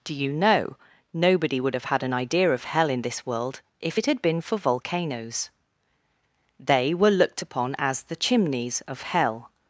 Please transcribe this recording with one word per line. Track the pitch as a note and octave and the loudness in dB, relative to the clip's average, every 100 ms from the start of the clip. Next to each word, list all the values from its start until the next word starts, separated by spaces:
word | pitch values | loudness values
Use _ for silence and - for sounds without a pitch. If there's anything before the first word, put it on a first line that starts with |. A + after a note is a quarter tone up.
Do | - | -8
you | C#3+ C#3 | -4 -2
know | D3+ G#3 F3+ - - _ _ _ | 2 4 4 0 -10 _ _ _
nobody | E3 F3 F#3 D#3 C3 | 2 4 4 2 0
would | C3 | 0
have | B2+ | -2
had | - C3+ | -2 -2
an | C3 | 0
idea | B2+ B2+ F3 F#3 | -2 0 2 2
of | B2+ | 2
hell | - D#3+ D#3+ | 0 0 2
in | B2+ | 0
this | A#2+ - | -4 -6
world | - A#2 B2 C3 _ _ | -6 -4 -4 -8 _ _
if | E3 A3 | -4 -2
it | - | -2
had | - | 0
been | E3+ E3 | 0 -2
for | - A3 | -4 -2
volcanoes? | C#3+ B2 - F3 E3 A#2+ A2+ - - _ _ _ _ _ _ _ _ _ _ _ | 0 -2 -2 -4 -4 -6 -8 -8 -10 _ _ _ _ _ _ _ _ _ _ _
They | C#3 C3+ C3 | 0 2 2
were | E3+ G#3 | 2 4
looked | G3 E3+ - | 6 2 2
upon | E3+ C3 B2 C#3 | -6 -2 -2 -2
as | C#3 C3 | -2 -4
the | - D#3+ | -8 -6
chimneys | - B3 F3 B2+ A#2+ - | 2 2 2 0 -4 -6
of | - C3+ | -8 -12
hell. | - F3 C3 A2+ A#2 _ | -2 2 2 0 -14 _